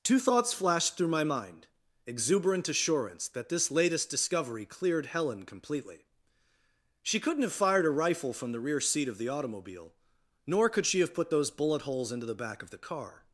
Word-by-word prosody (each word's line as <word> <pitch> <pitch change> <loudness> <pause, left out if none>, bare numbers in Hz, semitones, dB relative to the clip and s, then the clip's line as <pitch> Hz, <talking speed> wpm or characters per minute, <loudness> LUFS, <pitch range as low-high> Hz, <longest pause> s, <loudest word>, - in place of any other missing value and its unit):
Two 255 +4 +6
thoughts 245 -2 +4
flashed 170 -5 +2
through 175 -2 +1
my 160 -1 +2
mind, 100 - -4 0.4
exuberant 180 +10 +1
assurance 155 +1 0
that 120 - -10
this 170 0 +2
latest 165 +2 +2
discovery 130 -6 -1
cleared 165 - -1
Helen 150 -12 -3
completely. 120 +10 -9 1.0
She 220 - +2
couldn't 310 0 0
have 235 - -1
fired 195 -3 +4
a 155 - +4
rifle 160 -3 0
from 125 0 -7
the 115 - -5
rear 145 +4 -1
seat 145 0 +2
of 115 -6 -7
the 115 +2 -4
automobile, 100 - -8 0.5
nor 210 +8 +4
could 200 -3 +1
she 190 -2 +4
have 175 -1 0
put 170 -1 -2
those 150 -3 +2
bullet 150 0 -1
holes 130 -3 -4
into 120 -1 -7
the 115 -1 -5
back - - -8
of - - -18
the - - -16
car. - - -11
155 Hz, 190 wpm, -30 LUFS, 125-180 Hz, 1.0 s, Two